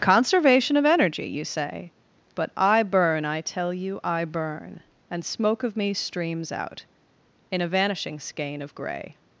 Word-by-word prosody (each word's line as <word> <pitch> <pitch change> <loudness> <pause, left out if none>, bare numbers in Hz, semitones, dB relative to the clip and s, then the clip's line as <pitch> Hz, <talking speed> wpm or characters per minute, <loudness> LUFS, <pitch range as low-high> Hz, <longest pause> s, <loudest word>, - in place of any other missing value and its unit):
"Conservation 260 - +6
of 290 0 +4
energy," 300 - +4
you 150 +1 -6
say. 155 +3 -6 0.4
But 160 -3 -3
I 215 +4 +5
burn, 175 -6 +2
I 150 +1 -2
tell 175 +2 -3
you, 190 +2 -6
I 170 0 -1
burn; 160 +2 -7 0.3
And 175 -1 -6
smoke 220 +5 -1
of 230 -3 -3
me 200 -1 0
streams 165 -3 -4
out - - -7 0.7
In 185 -1 -1
a 175 - 0
vanishing 190 -4 -1
skein 145 0 -7
of 145 0 -11
grey. - - -9
180 Hz, 160 wpm, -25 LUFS, 160-210 Hz, 0.7 s, Conservation